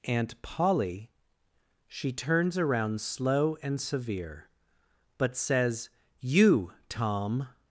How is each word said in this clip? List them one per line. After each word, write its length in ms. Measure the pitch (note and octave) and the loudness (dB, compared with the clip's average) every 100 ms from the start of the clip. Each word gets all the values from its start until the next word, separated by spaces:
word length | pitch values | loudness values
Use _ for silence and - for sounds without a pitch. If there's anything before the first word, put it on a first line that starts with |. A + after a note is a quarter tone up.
Aunt 360 | - A#2+ A2+ - | 0 -2 -2 -6
Polly 720 | - - F3+ F3 F#2+ F#2 A2 _ _ _ _ _ _ _ _ | -12 0 2 2 0 -6 -14 _ _ _ _ _ _ _ _
she 200 | - C#3 | -6 -6
turns 440 | B2+ C#3 E3 F3 F3 | -4 0 2 2 0
around 440 | D#3 A#2 A2 G#2+ | 2 2 0 -2
slow 560 | - - C3 C#3 D#3 D#3 | -6 -4 0 2 2 -2
and 180 | C#3 C#3 | -6 -6
severe, 640 | - C#3 A#2+ F#2+ E2 D2+ - _ _ _ _ _ _ _ | -4 -4 -4 -6 -6 -12 -20 _ _ _ _ _ _ _
but 180 | C3 | -2
says: 540 | B2+ - C3 B2 A2+ - _ _ _ | -2 0 2 2 0 -10 _ _ _
"You, 500 | B2 D#3 G#3+ C3 F2 - _ | 0 6 6 6 0 -14 _
Tom!" 640 | G#2+ A2 G2+ G2+ B2 C3 _ _ | -4 -2 0 -2 -4 -6 _ _